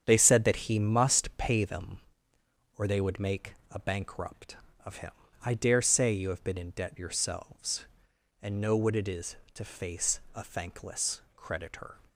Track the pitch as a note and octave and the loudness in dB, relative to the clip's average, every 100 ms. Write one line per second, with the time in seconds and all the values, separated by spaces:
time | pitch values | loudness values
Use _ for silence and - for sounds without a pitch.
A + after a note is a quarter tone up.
0 | - A2+ - A#2+ A2 - - G#2+ G#2 A#2 | 6 6 8 8 6 0 0 0 2 4
1 | C3 - - - - A2+ G2 - F2+ - | 4 4 0 -4 0 0 0 -4 -10 -14
2 | - _ _ _ _ _ _ - G2+ G2+ | -18 _ _ _ _ _ _ -6 0 2
3 | F#2+ F#2+ G2 G2 - - _ G2+ - G2 | 0 0 -4 -4 -6 -18 _ -8 -4 -4
4 | F#2+ - F2 - - - - _ - - | -6 -8 -10 -10 -20 -20 -20 _ -16 -12
5 | - - _ _ B2 A#2+ B2 B2 - - | -14 -14 _ _ -4 2 6 6 6 4
6 | B2 G2+ F#2 F2+ - F2+ F2 - F2+ - | 4 2 -2 -4 -4 -6 -8 -6 -8 -8
7 | F2 - - F2+ - - - - - _ | -8 -4 -4 -6 -10 -12 -8 -8 -8 _
8 | _ _ _ _ G2+ G2+ G#2+ A2 A2 G#2+ | _ _ _ _ -6 -2 2 4 4 2
9 | G2 F2 - - - - G#2+ - F#2 E2+ | -2 -6 -8 -14 -20 -14 -12 -8 -8 -4
10 | - - - A2 - - F2 - F#2+ - | -2 -2 -6 -14 -8 -8 -8 -12 -12 -6
11 | - - _ _ - D#2+ E2 - - - | -6 -6 _ _ -6 -6 -6 -12 -16 -18
12 | _ | _